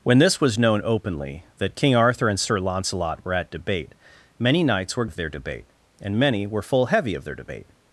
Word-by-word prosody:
When 125 +1 +5
this 175 +6 +6
was 130 -8 +2
known 110 -3 +3
openly, 90 -8 -4
that 95 -2 -3
King 140 -3 +3
Arthur 120 0 +4
and 100 -3 0
Sir 95 +5 +1
Launcelot 95 -3 -3
were 90 0 -3
at 90 -3 -3
debate, - - -5 0.5
many 130 +9 +3
knights 95 - 0
were 120 - 0
of 110 - -11
their 85 -3 -5
debate, 75 -2 -11 0.3
and 100 +2 -4
many 120 -8 +2
were 105 -1 -4
full 125 +3 +1
heavy 220 +1 +1
of - - -8
their - - -9
debate. - - -14
105 Hz, 210 wpm, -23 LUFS, 95-125 Hz, 0.5 s, this